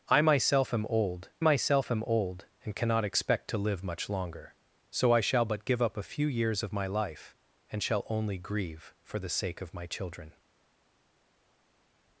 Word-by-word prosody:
I 150 - +7
myself 140 -3 +4
am 110 -2 +1
old 95 -5 -1
myself 140 -4 +4
am 110 -2 +1
old, 100 -5 -1 0.2
and 105 - -5
cannot 115 -2 +1
expect 100 - +1
to 110 - -1
live 100 -2 -1
much 85 +1 -4
longer; 90 -4 -5 0.4
so 125 -1 +4
I 120 - +6
shall 120 +2 +3
but 105 -1 -3
give 125 -2 +1
up 115 -2 +1
a 105 - -3
few 145 +8 -2
years 115 -6 0
of 105 -1 -5
my 100 -1 -1
life, 100 -5 -4 0.4
and 105 - -3
shall 105 -3 +1
only 110 -3 -1
grieve 90 -4 -6
for 105 - -6
the 95 -2 -7
sake 95 -1 -1
of 90 - -10
my 85 -2 -8
children." 85 -3 -8
105 Hz, 175 wpm, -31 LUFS, 95-115 Hz, 0.4 s, I